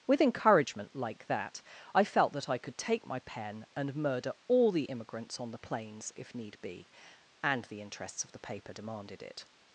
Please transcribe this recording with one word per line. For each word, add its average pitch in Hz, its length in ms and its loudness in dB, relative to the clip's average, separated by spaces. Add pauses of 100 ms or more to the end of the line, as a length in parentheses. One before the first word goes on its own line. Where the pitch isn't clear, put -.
With 285 140 6
encouragement 190 720 4
like 117 320 -6
that, 107 340 -4 (320)
I 196 100 6
felt 175 280 4
that 143 160 -4
I 127 100 0
could - 200 -8
take - 280 -2
my 131 140 -4
pen 110 460 -10 (100)
and 139 200 -2
murder 135 360 0 (160)
all 240 240 6
the 156 140 0
immigrants 117 560 -8
on 120 120 -6
the 117 60 -10
plains 110 580 -8
if - 200 -14
need 110 260 -10
be 95 260 -12 (560)
and 135 220 0
the 104 160 -10
interests 101 420 -10
of - 80 -12
the - 80 -16
paper 101 340 -10
demanded 104 500 -10
it. - 240 -14 (280)